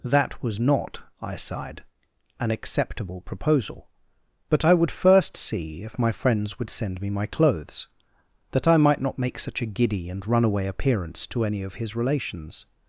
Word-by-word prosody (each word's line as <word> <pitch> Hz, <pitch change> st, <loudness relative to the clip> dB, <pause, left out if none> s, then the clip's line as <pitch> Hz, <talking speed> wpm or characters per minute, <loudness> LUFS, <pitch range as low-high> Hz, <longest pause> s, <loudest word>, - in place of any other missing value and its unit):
That 140 Hz, +3 st, +1 dB
was 115 Hz, -5 st, -3 dB
not, 135 Hz, +4 st, 0 dB, 0.2 s
I -, -, -6 dB
sighed, -, -, -4 dB, 0.6 s
an 120 Hz, -, -2 dB
acceptable 95 Hz, -4 st, -1 dB
proposal: 115 Hz, -, -2 dB, 0.6 s
but 155 Hz, +1 st, +2 dB
I 175 Hz, -, +8 dB
would 170 Hz, -1 st, +3 dB
first 190 Hz, +1 st, +5 dB
see 80 Hz, +3 st, +1 dB
if 110 Hz, +3 st, -11 dB
my 115 Hz, -1 st, +2 dB
friends 105 Hz, -4 st, -1 dB
would 120 Hz, -, -4 dB
send 95 Hz, -4 st, 0 dB
me 100 Hz, -, -4 dB
my 100 Hz, +1 st, -2 dB
clothes, 135 Hz, -, 0 dB, 0.6 s
that 130 Hz, +5 st, 0 dB
I 165 Hz, -1 st, +7 dB
might 145 Hz, -3 st, +4 dB
not 135 Hz, 0 st, -3 dB
make 125 Hz, 0 st, -3 dB
such -, -, +1 dB
a -, -, -1 dB
giddy 105 Hz, -5 st, -2 dB
and 95 Hz, +1 st, -8 dB
runaway 110 Hz, -4 st, +2 dB
appearance 95 Hz, -, -1 dB
to 115 Hz, -3 st, -2 dB
any 105 Hz, -2 st, -2 dB
of 95 Hz, -1 st, -9 dB
his 115 Hz, -1 st, -5 dB
relations. 120 Hz, -, -3 dB
115 Hz, 170 wpm, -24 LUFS, 100-135 Hz, 0.6 s, I